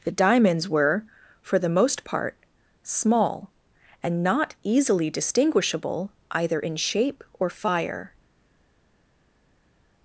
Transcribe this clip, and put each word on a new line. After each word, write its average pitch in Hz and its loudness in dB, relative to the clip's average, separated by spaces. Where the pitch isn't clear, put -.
The 180 -4
diamonds 190 4
were, 156 2
for - 0
the 175 0
most 190 0
part, - -6
small, - -2
and 175 -2
not 240 0
easily 202 2
distinguishable 175 -2
either 165 -2
in 160 -6
shape 247 -4
or 180 0
fire. 175 -6